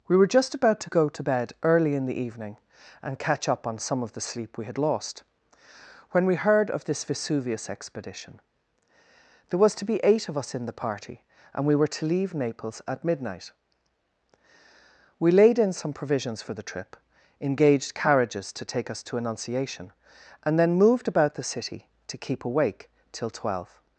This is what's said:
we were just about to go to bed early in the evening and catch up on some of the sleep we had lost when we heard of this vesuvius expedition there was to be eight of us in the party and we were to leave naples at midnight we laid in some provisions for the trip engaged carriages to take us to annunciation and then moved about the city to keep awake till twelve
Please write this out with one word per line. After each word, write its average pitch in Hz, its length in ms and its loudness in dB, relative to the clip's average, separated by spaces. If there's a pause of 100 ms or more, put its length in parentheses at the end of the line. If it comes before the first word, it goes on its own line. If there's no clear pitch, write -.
we 180 100 4
were 196 100 8
just 262 280 2
about 220 260 2
to - 80 -12
go 156 200 4
to - 140 -10
bed 123 400 -2
early 160 320 4
in 135 120 -2
the 127 140 -4
evening 113 380 -8 (440)
and 135 180 -8
catch - 280 -2
up 127 200 -2
on 113 100 -6
some 131 240 -4
of 113 120 -8
the 113 80 -10
sleep - 360 -10
we 113 80 -8
had 117 120 -8
lost 139 460 -4 (880)
when 180 140 4
we 185 100 4
heard 214 340 2
of - 160 -6
this - 180 -4
vesuvius 127 680 -4
expedition - 680 -14 (1120)
there 180 100 -2
was 208 160 6
to 202 100 -8
be 220 140 -2
eight 214 280 4
of 147 100 -4
us - 180 -6
in 120 100 -4
the 113 80 -6
party - 480 -8 (320)
and 143 120 -2
we 147 100 4
were 147 120 4
to - 180 -6
leave 185 280 -2
naples 113 540 -6
at 127 160 -6
midnight 135 480 -4 (1700)
we 170 120 6
laid 220 280 8
in 196 140 2
some 147 200 -6
provisions 131 480 -2
for - 120 -8
the 101 100 -8
trip - 320 -12 (460)
engaged 143 520 4
carriages 123 600 0
to - 120 -10
take 120 240 -6
us 110 140 -10
to - 140 -8
annunciation 117 720 -6 (520)
and 156 140 2
then 170 160 4
moved 220 340 4
about 160 280 2
the 135 80 -8
city - 420 -10 (220)
to - 100 -12
keep - 280 -6
awake 123 440 -2 (220)
till 117 180 -6
twelve 95 520 -6 (160)